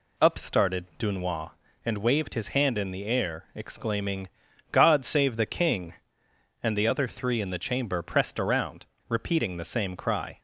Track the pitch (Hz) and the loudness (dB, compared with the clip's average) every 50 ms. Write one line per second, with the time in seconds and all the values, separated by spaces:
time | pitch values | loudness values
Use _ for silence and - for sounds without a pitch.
0 | _ _ _ _ 156 170 - - - - - 120 101 92 92 92 90 - _ - | _ _ _ _ 4 4 4 2 -6 2 4 4 4 4 2 -2 -6 -8 _ -2
1 | 113 104 98 95 90 90 85 80 80 80 - _ _ _ _ _ _ 120 107 104 | -2 0 0 0 -2 -2 -2 -2 -6 -10 -12 _ _ _ _ _ _ -4 -4 0
2 | 101 117 139 151 151 - - 120 107 - - 139 143 139 120 104 98 95 92 95 | 2 2 2 2 0 -2 -4 -6 -6 0 0 2 2 2 0 0 -2 -2 -4 -6
3 | 101 104 120 131 104 85 80 80 - _ _ - 107 - - - - 113 104 104 | -4 -2 -2 0 0 -2 -4 -8 -12 _ _ -12 -10 -10 -10 -6 -4 -2 -2 0
4 | 101 101 98 95 95 - _ _ _ _ _ _ _ _ - 131 143 165 156 139 | -2 -2 -4 -4 -6 -10 _ _ _ _ _ _ _ _ 4 6 6 6 6 4
5 | 127 - - 147 139 135 113 110 110 - - - 175 165 123 92 87 85 - - | 2 0 0 2 2 2 2 0 -2 -2 0 -2 0 0 0 -2 -4 -8 -14 -18
6 | _ _ _ _ _ _ _ _ _ _ _ _ - 113 107 104 104 113 131 147 | _ _ _ _ _ _ _ _ _ _ _ _ -2 0 0 2 2 2 2 0
7 | 135 120 - - - 127 123 113 104 92 92 - - - 123 131 123 98 92 87 | -2 -4 -4 -4 -2 0 0 0 0 -2 -4 -4 -4 -4 -2 -2 -2 -2 -2 -4
8 | 85 - - 143 131 - - - 98 98 123 131 101 76 64 - - _ _ _ | -4 0 0 2 2 2 -2 -2 0 2 2 0 0 -4 -6 -12 -20 _ _ _
9 | _ _ 117 113 - - 170 160 120 95 90 85 85 - - 120 101 92 92 - | _ _ -2 -2 0 0 0 0 0 0 -4 -4 -4 -2 -2 -2 -2 -2 -4 -4
10 | - 120 107 92 - - 78 _ | -2 -2 -2 0 -2 -6 -10 _